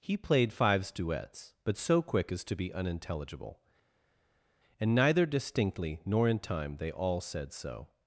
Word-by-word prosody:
He 200 +1 -2
played 130 - +3
fives 100 -2 +3
duets, 85 -5 -6
but 105 -1 -1
so 165 +11 +4
quick 165 - -1
as 90 0 -4
to - - -4
be 90 -2 -5
unintelligible, 85 -5 -7 1.2
and 110 +1 +3
neither 150 +8 +6
distinctly 95 - -2
nor 110 +4 +3
in 115 -2 +2
time 75 -6 -5
they 80 +2 -5
all 90 0 -2
said 75 -6 -7
so. - - -10
95 Hz, 155 wpm, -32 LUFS, 85-115 Hz, 1.2 s, neither